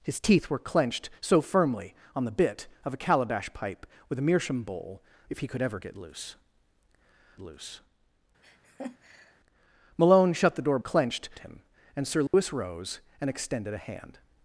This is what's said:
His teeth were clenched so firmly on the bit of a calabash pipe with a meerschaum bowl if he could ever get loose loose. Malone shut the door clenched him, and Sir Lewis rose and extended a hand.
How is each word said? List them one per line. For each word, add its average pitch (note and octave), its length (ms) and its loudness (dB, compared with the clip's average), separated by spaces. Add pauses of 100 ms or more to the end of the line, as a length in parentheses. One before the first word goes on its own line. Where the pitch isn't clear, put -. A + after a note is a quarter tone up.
His - 180 -6
teeth - 300 4
were C#3 100 -4
clenched - 500 0 (100)
so E3+ 220 4
firmly B2 520 0 (220)
on C3 100 -2
the A2+ 60 -6
bit A#2 360 0 (160)
of C3 100 -6
a C3+ 80 -10
calabash B2 520 0
pipe - 320 -10 (240)
with C3+ 80 -4
a C3 60 -4
meerschaum C#3+ 400 0
bowl F#2+ 380 -12 (280)
if - 100 -8
he C#3 80 -6
could B2+ 140 -8
ever G#2+ 180 -4
get - 180 -12
loose E2+ 400 -14 (1040)
loose. E2 420 -16 (2250)
Malone F3+ 360 8
shut E3 220 2
the D3+ 60 -6
door C3+ 180 0
clenched B2 600 0
him, - 220 -18 (360)
and C#3 100 -4
Sir D#3 160 0
Lewis F#3 300 2
rose F#2 480 -6 (180)
and C#3 100 -2
extended A2 440 -6
a G2+ 60 -6
hand. - 400 -14 (260)